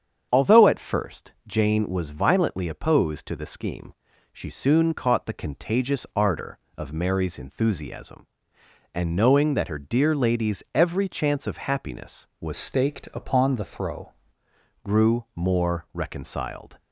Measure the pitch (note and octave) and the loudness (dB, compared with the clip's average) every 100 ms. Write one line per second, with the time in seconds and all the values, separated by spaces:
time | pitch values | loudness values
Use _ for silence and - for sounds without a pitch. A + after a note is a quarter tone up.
0 | _ _ _ C3 C#3 A3 F#3+ - - D#2+ | _ _ _ 0 8 8 8 4 -2 -4
1 | - - - _ - G#2+ G#2+ G#2+ G#2+ F#2 | -4 -14 -20 _ -4 0 2 2 0 -2
2 | D2+ D2 G2+ F#3+ D#3+ - F2 D2+ D#3 D3+ | -4 0 2 2 2 0 -4 -4 2 2
3 | E2 D2+ - D#2+ D2+ - F#2 A#1+ - - | 2 -4 -8 -8 -6 -6 -6 -6 -12 -20
4 | _ _ _ - D#2 - C3+ D#3+ E3 D#3 | _ _ _ -12 -10 -2 2 4 2 0
5 | B2+ A#2+ - - D2+ C#2 - A#2+ B2+ C#3 | 0 0 -2 -6 -8 -8 -2 -2 0 -4
6 | - - G#2 D2 G1+ - _ - C#2+ D#2 | -4 0 2 0 -6 -16 _ -10 -6 -2
7 | F2+ F#2+ F#2 - C2 - A2+ E2+ C#2 G#1 | 0 0 -2 -4 -12 -2 0 0 -6 -10
8 | - G1+ - _ _ _ _ _ _ F2 | -14 -18 -20 _ _ _ _ _ _ -4
9 | E2+ E2+ A#2+ C#3 D3+ B2 D#2+ D2+ C#2+ B2 | 0 4 4 6 4 0 -2 -6 -2 0
10 | D3 D3+ A#2+ A#2 A2 G2+ - C3 E3+ F3 | 2 2 0 2 0 -2 -2 0 2 2
11 | G3 - D3 D3 - - - C#3 D2+ A1+ | -4 -2 -2 0 -4 -8 -6 -6 -6 -10
12 | G1+ - - _ D#2+ D2+ - C3 C#3 - | -12 -16 -16 _ -4 -4 -2 0 -2 -4
13 | - - - C3 C3+ B2 G2 - F2+ D2+ | -12 -10 -2 0 2 -2 -6 -6 -8 -8
14 | F#2+ _ _ _ _ _ _ _ G2 G#2+ | -14 _ _ _ _ _ _ _ 0 4
15 | A2+ A#2 - - F2+ F2+ F2 E2+ - E2+ | 4 2 -4 -4 0 2 2 -2 -6 -6
16 | D#2 C#2+ - D2+ B1 G1+ G1+ - _ | -6 -6 -6 -6 -6 -10 -16 -20 _